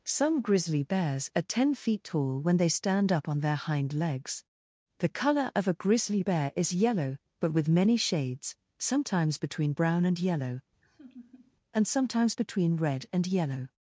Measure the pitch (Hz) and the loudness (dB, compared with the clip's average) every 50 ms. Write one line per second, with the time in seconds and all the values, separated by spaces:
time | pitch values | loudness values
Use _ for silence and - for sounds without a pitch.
0 | _ - - - 277 311 330 294 220 - 202 185 170 165 156 147 143 _ 190 190 | _ -8 -2 0 0 2 2 0 2 2 2 2 2 0 -2 -2 0 _ -2 -2
1 | 175 147 135 135 - - _ 175 - - - 226 262 294 285 - - 226 220 196 | 0 0 -2 -4 -6 -2 _ -2 -2 0 0 0 2 2 0 0 -2 -2 -2 -2
2 | _ - - 156 139 131 131 135 147 175 175 180 175 165 - - - 202 190 202 | _ -4 -2 -2 0 0 -2 -2 0 2 2 4 2 2 0 -2 -2 0 0 2
3 | 202 185 185 151 - 156 147 147 147 147 151 143 - - 151 143 139 135 147 147 | 2 2 0 0 0 -2 -4 -2 0 0 -2 -2 -2 -2 -2 -2 -2 -2 -2 -2
4 | 170 165 139 131 135 - - - _ _ _ _ _ _ _ _ _ _ _ _ | -2 -2 -4 -6 -6 -10 -12 -12 _ _ _ _ _ _ _ _ _ _ _ _
5 | - 160 _ - 233 285 294 294 269 - _ 202 185 196 170 _ - 190 220 240 | -4 -4 _ 0 0 2 2 2 0 0 _ -2 0 0 -2 _ 2 2 2 2
6 | - - 208 202 180 202 180 160 143 139 - 175 175 - 180 175 214 240 240 185 | 2 0 -2 0 0 0 0 0 0 0 0 -2 -2 0 0 2 2 2 2 0
7 | 143 135 139 - _ _ _ _ - 165 156 160 147 156 165 175 190 214 233 220 | -2 -2 -4 -8 _ _ _ _ -2 0 2 2 2 4 4 4 6 4 2 2
8 | - - 190 156 135 127 127 135 - - - _ _ _ _ _ - - 254 285 | 0 0 0 0 -2 -2 -4 -6 -10 -12 -12 _ _ _ _ _ -4 -2 0 -2
9 | 277 - 202 180 160 156 143 - - 143 - - 151 147 143 - 165 165 165 175 | 0 0 0 2 2 2 0 -2 -6 -6 -2 -2 0 0 2 2 0 2 2 2
10 | 175 180 180 170 175 185 175 147 131 127 123 131 _ _ _ _ _ _ _ _ | 2 2 2 0 0 0 0 -2 -2 -4 -6 -8 _ _ _ _ _ _ _ _
11 | 294 247 _ 254 240 _ - - - _ _ _ _ _ - 220 208 - - 269 | -20 -20 _ -20 -20 _ -20 -20 -20 _ _ _ _ _ 0 0 0 2 2 0
12 | 262 233 - 233 233 226 - - 233 - - 202 175 165 170 160 160 151 135 131 | 0 0 2 2 2 2 2 -2 -6 -2 0 0 2 2 2 2 0 0 0 -2
13 | - _ - 180 175 180 190 185 165 139 135 131 131 131 _ _ _ _ | -6 _ -2 -2 0 0 0 0 0 0 -2 -6 -8 -10 _ _ _ _